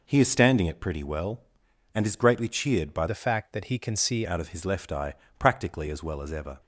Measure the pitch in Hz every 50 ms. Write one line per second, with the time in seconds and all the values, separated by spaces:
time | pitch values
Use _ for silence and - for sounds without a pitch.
0 | _ - 143 143 127 - - - 123 127 135 113 90 80 76 - - 98 82 78
1 | 71 71 76 78 87 101 113 - _ _ _ _ _ _ _ _ _ _ _ 110
2 | 107 107 92 - - 120 120 117 117 113 - - - 143 127 90 78 71 - 80
3 | 80 82 104 - - 127 113 107 - _ - 107 101 - 127 117 - 120 110 101
4 | - - 123 113 110 87 87 85 78 - - 80 - 95 98 95 - - 80 69
5 | 71 73 - _ _ _ _ _ - 131 - - - 90 - 82 76 76 76 73
6 | 80 80 76 71 71 73 80 78 71 71 65 - _